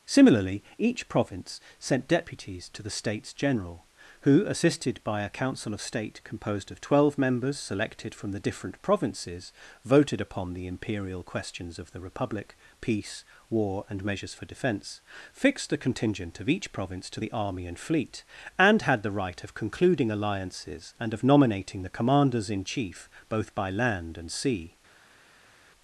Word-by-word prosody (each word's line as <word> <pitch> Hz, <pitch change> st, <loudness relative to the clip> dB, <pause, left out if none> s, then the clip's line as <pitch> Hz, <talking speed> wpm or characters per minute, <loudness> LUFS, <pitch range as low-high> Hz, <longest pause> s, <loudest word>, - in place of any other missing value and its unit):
Similarly 105 Hz, -, +8 dB
each 240 Hz, +3 st, 0 dB
province -, -, -2 dB, 0.2 s
sent -, -, 0 dB
deputies 90 Hz, -5 st, -2 dB
to 105 Hz, -, -13 dB
the 105 Hz, -, -8 dB
States 110 Hz, 0 st, -4 dB
General, 100 Hz, -, -2 dB, 0.4 s
who, 140 Hz, +6 st, +7 dB
assisted 160 Hz, -6 st, +1 dB
by 105 Hz, -2 st, -2 dB
a 100 Hz, -, -4 dB
Council 130 Hz, -4 st, -4 dB
of 105 Hz, -, -8 dB
State 110 Hz, -3 st, -6 dB
composed 105 Hz, -4 st, -6 dB
of 95 Hz, -2 st, -15 dB
twelve 145 Hz, 0 st, +5 dB
members 130 Hz, +1 st, +1 dB
selected 100 Hz, -7 st, -5 dB
from 105 Hz, -, -8 dB
the 100 Hz, -, -6 dB
different -, -, -6 dB
provinces, 90 Hz, 0 st, -1 dB, 0.3 s
voted 140 Hz, -1 st, +6 dB
upon 95 Hz, -3 st, -6 dB
the 90 Hz, 0 st, -8 dB
imperial 95 Hz, -1 st, -6 dB
questions 85 Hz, -1 st, -8 dB
of -, -, -13 dB
the -, -, -13 dB
Republic, -, -, -7 dB, 0.3 s
peace, 105 Hz, -4 st, -3 dB, 0.3 s
war, 105 Hz, -3 st, -1 dB
and 100 Hz, -2 st, -7 dB
measures 100 Hz, -2 st, -4 dB
for -, -, -13 dB
defence, -, -, -4 dB, 0.3 s
fixed 270 Hz, +1 st, +2 dB
the 155 Hz, -, +1 dB
contingent 105 Hz, -, -3 dB
of -, -, -5 dB
each -, -, +1 dB
province 95 Hz, -1 st, -7 dB
to -, -, -9 dB
the 110 Hz, -1 st, -5 dB
army 95 Hz, -4 st, -4 dB
and 85 Hz, -1 st, -10 dB
fleet, -, -, -2 dB, 0.3 s
and 205 Hz, +3 st, +8 dB
had 130 Hz, -7 st, +3 dB
the 110 Hz, -, -2 dB
right 95 Hz, -3 st, -5 dB
of 105 Hz, -, -14 dB
concluding 140 Hz, -, +3 dB
alliances 100 Hz, -3 st, -5 dB
and 115 Hz, -1 st, -4 dB
of 115 Hz, -, -6 dB
nominating 110 Hz, -9 st, +5 dB
the 90 Hz, -, -8 dB
commanders 120 Hz, 0 st, +3 dB
in 100 Hz, -3 st, -3 dB
chief 95 Hz, -, -6 dB, 0.2 s
both 110 Hz, -1 st, -3 dB
by 95 Hz, -2 st, -2 dB
land 95 Hz, -6 st, -1 dB
and 85 Hz, -1 st, -11 dB
sea. 85 Hz, -9 st, -2 dB
105 Hz, 160 wpm, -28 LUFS, 95-130 Hz, 0.4 s, Similarly